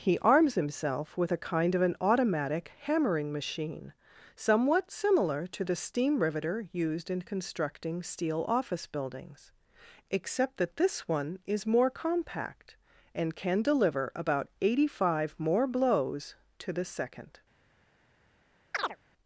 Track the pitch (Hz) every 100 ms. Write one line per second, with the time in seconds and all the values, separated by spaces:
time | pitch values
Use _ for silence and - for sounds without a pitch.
0 | - 175 208 285 311 202 147 - 147 131
1 | 156 - 170 165 - 165 175 180 180 -
2 | 185 247 240 160 139 160 - - - 320
3 | 269 160 147 147 - - 156 151 139 -
4 | _ - - - - 214 254 339 - -
5 | 403 370 175 143 180 - 180 175 - 247
6 | 269 294 160 151 156 214 190 175 160 160
7 | 165 185 175 196 180 - 143 - 165 170
8 | 170 - 160 156 - 240 254 175 - 147
9 | 131 131 139 139 - _ _ _ - -
10 | _ 190 - - 262 - 175 - 381 -
11 | - 156 143 185 - 208 214 233 254 -
12 | 320 349 330 175 117 - - - _ _
13 | _ - 165 - 185 190 226 294 190 139
14 | 135 - 160 143 - _ 196 247 294 -
15 | 185 156 156 - 156 190 269 247 262 185
16 | 131 143 - - _ _ - 165 180 -
17 | 127 - - - _ _ _ _ _ _
18 | _ _ _ _ _ _ _ - 453 185
19 | _ _